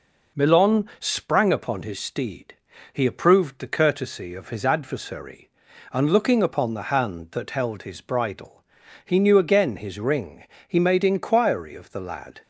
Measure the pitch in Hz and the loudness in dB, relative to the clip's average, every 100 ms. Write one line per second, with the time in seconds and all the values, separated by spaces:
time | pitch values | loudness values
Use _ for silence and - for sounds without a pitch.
0 | _ _ _ - 147 165 202 220 208 - | _ _ _ 0 4 6 6 2 -2 -10
1 | - - - 160 208 151 - 101 104 98 | -8 -8 0 2 4 0 -2 -6 -8 -10
2 | - - 120 85 - - _ - - - | -8 -6 -6 -8 -18 -20 _ -20 -14 -2
3 | 127 - 170 190 151 - - - 156 - | -2 2 4 4 2 -8 -10 2 2 2
4 | 135 - 90 92 - 113 127 156 135 120 | -10 -10 -10 -12 -10 -4 -2 -2 -4 -10
5 | - 80 69 - _ _ _ - - 127 | -10 -12 -12 -18 _ _ _ -20 -8 -2
6 | 147 202 208 240 196 - 120 110 - 139 | 2 2 4 2 2 0 -2 -4 -2 0
7 | 117 85 82 123 110 135 120 104 104 90 | 0 -6 -10 -10 -8 -4 -4 -6 -12 -14
8 | - 123 117 90 - _ _ _ - - | -6 -4 -4 -8 -16 _ _ _ -20 -20
9 | - 185 202 202 165 196 170 95 104 90 | -2 2 6 4 6 2 2 -4 -10 -6
10 | 113 147 85 71 - - _ 175 175 185 | -2 -2 -6 -16 -20 -20 _ 0 2 2
11 | 190 196 - 226 233 104 78 73 - 98 | 2 0 0 2 2 -2 -6 -14 -12 -10
12 | 90 78 67 64 | -8 -10 -12 -20